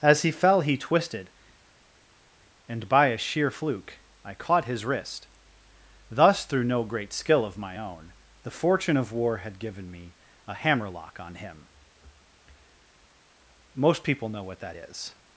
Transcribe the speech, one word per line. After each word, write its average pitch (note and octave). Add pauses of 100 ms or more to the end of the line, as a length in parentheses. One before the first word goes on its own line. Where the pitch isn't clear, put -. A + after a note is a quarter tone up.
As D3
he E3
fell F#3
he C#3+
twisted, B2 (1400)
and A#2
by C#3
a A#2
sheer C#3+
fluke B2+ (240)
I G2+
caught E3+
his A2+
wrist. - (840)
Thus D#3+
through C3
no A#2+
great G#2
skill C#3+
of G2
my F#2+
own F2 (300)
the A#2+
fortune F3+
of A2+
war A#2
had F#2+
given G2
me F2 (320)
a G2+
hammerlock G2
on F2
him. D#2 (2000)
Most D3
people C3
know G#2+
what F#2+
that F2
is. - (220)